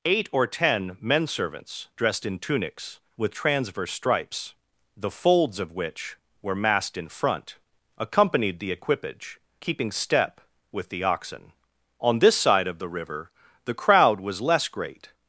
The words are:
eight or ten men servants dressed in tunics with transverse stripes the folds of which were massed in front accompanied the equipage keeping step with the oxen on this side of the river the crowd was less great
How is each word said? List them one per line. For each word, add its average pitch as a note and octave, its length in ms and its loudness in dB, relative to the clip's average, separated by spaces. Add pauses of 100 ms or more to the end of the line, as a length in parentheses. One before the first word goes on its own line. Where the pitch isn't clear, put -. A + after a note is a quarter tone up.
eight F#3+ 280 0
or B2+ 160 2
ten G2+ 520 -2
men D3 280 0
servants - 680 -8
dressed A2 300 -2
in F#2+ 140 -4
tunics - 640 -6 (180)
with A2 140 0
transverse A#2 600 -2
stripes - 640 -2 (420)
the G2+ 140 -4
folds E3 500 2
of E2 140 -6
which E2+ 420 -8 (260)
were G2 140 -2
massed G#2 400 0
in E2 140 -8
front - 480 -4 (400)
accompanied A2+ 640 0
the G2 120 -6
equipage - 680 -6 (200)
keeping B2+ 320 -4
step - 480 0 (320)
with G2 160 -6
the F2+ 160 -6
oxen E2 480 -4 (480)
on A#2 200 2
this - 160 8
side F#2+ 300 4
of F2 120 -6
the F2+ 100 -6
river E2 420 -8 (360)
the B2 80 -4
crowd C3+ 480 6
was F#2+ 180 -4
less D3+ 300 0
great D#2 400 -10 (180)